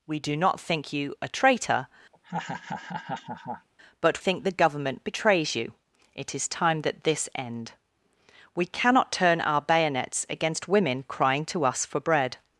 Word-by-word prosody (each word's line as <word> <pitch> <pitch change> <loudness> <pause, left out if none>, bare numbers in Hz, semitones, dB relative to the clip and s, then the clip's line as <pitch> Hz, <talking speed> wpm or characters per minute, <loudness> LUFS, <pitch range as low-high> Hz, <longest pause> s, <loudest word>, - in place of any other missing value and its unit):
We 155 -1 -4
do 150 0 -3
not 185 +5 +2
think 160 -6 -3
you 145 -1 -4
a - - -4
traitor, 265 -3 +3 2.1
but - - +2
think 190 -1 -1
the 195 - 0
Government 145 -6 +1
betrays 195 - +2
you; 115 0 -4 0.4
it 135 +1 -8
is 140 - -1
time 165 -3 +1
that - - -4
this 155 -2 +1
end. 115 -3 -8 0.8
We 175 +1 0
cannot 245 +7 +3
turn 170 -2 +4
our 150 -2 +2
bayonets 155 -5 +1
against 160 +2 -2
women 170 -10 +2
crying 135 +4 +1
to 170 -3 -3
us 125 0 +1
for 150 - -4
bread. 140 -6 +1
155 Hz, 150 wpm, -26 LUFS, 140-180 Hz, 2.1 s, turn